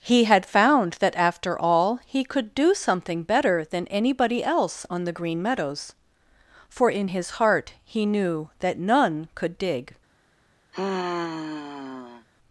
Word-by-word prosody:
He 240 0 +5
had 205 -4 +5
found 210 - +5
that 195 -1 0
after 175 0 0
all 170 +7 +3
he 270 0 -1
could 260 -4 -4
do 320 +7 +5
something 175 - -2
better 185 - +2
than 175 +3 -5
anybody 240 +2 +1
else 320 -4 -1
on 175 0 -5
the 175 - -3
Green 170 -1 -5
Meadows, 155 - -4 0.7
for 245 -2 +2
in 200 -3 -1
his 185 -2 -5
heart 220 -3 +2
he 220 -2 -3
knew 175 -7 -1
that 180 -1 -2
none 165 - +2
could 170 0 -5
dig 170 -10 -5
190 Hz, 135 wpm, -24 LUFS, 170-235 Hz, 0.7 s, He